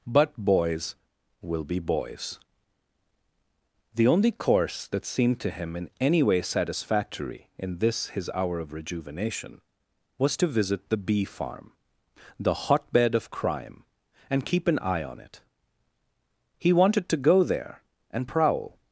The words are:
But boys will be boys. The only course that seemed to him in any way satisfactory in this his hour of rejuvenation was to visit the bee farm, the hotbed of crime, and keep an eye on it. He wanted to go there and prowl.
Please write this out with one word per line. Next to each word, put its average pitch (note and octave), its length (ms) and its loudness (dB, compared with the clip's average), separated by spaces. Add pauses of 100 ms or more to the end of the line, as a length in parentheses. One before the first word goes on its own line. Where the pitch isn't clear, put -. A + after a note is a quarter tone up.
But C#3+ 300 4
boys E2+ 600 2 (460)
will E2 220 -4
be F2 160 -4
boys. D2+ 600 -4 (1500)
The A2+ 140 4
only G3+ 240 4
course - 560 0
that - 180 -4
seemed B2 360 0
to F#2+ 100 -2
him E2+ 240 -8
in F2 140 -6 (100)
any D3+ 240 2
way F#2 180 4
satisfactory E2+ 1160 -4
in F#2 200 -6
this A2+ 300 -2
his F2+ 260 -6
hour F2+ 260 -2
of D2+ 140 -8
rejuvenation D#2+ 880 -8 (560)
was C#3 200 0
to F3+ 100 2
visit G2+ 420 0
the A2 80 2
bee G2+ 280 0
farm, - 480 -10 (680)
the F#2+ 280 0
hotbed A#2+ 480 2
of - 160 -2
crime, C2+ 520 -6 (460)
and C3+ 160 0
keep F3+ 220 0
an D#3+ 100 2
eye F2+ 260 -2
on B1 160 -10
it. - 220 -20 (1160)
He F3+ 140 4
wanted F#3 380 4
to E3 60 2
go E3 280 4
there E2+ 380 -2 (280)
and B2 180 -4
prowl. G#2+ 520 0 (140)